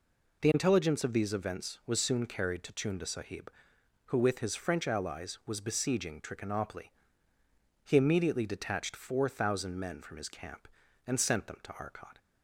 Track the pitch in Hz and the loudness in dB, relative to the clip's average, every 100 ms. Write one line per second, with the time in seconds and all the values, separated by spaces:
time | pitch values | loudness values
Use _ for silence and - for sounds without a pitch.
0 | _ _ _ _ 151 147 180 196 160 147 | _ _ _ _ 4 6 6 6 6 2
1 | 127 117 104 104 92 90 - - - 117 | 2 2 2 0 -2 -6 -8 -10 -2 0
2 | - 127 120 - 92 90 - - 110 92 | 2 0 0 -2 -2 -2 -8 -6 -4 -4
3 | 82 - - 85 - - _ _ _ _ | -6 -8 -8 -10 -12 -20 _ _ _ _
4 | - 131 123 - 110 - - 170 - 107 | -2 4 4 2 -4 -2 0 0 2 0
5 | 92 76 90 - - 104 104 - - 117 | -2 -6 -10 -12 -8 -6 -4 -2 0 0
6 | 87 76 - 95 101 104 107 - - _ | -2 -10 -12 -8 -4 -2 -2 -6 -14 _
7 | _ _ _ _ _ _ _ _ - 147 | _ _ _ _ _ _ _ _ 4 6
8 | 139 170 170 131 107 98 - 98 - - | 6 4 4 0 -2 -4 -4 -4 -4 -10
9 | - 131 135 - 107 98 92 90 92 73 | -4 0 0 0 0 0 -2 -4 -6 -8
10 | - 78 73 - 82 - - _ _ _ | -12 -12 -12 -10 -14 -14 -20 _ _ _
11 | - 127 - 110 - - - - 71 - | -4 0 2 0 -2 -14 -14 -12 -12 -12
12 | - - _ _ | -18 -20 _ _